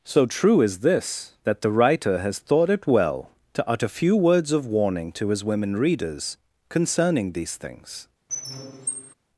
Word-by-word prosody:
So 150 -4 +3
true 185 - +4
is 95 -4 +1
this - - 0
that 105 -1 -1
the 110 - +1
writer 120 - +3
has 100 +1 -4
thought 160 +5 +2
it 200 0 0
well 115 - +1 0.2
to - - -3
utter 115 0 -1
few 170 - +1
words 175 -4 +4
of 155 -3 +1
warning 100 -7 -1
to 105 - -4
his 105 -1 -2
women 105 -2 -2
readers 120 - -2 0.3
concerning 170 - +1
these 85 -1 -6
things. - - -14
115 Hz, 155 wpm, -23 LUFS, 100-165 Hz, 0.3 s, true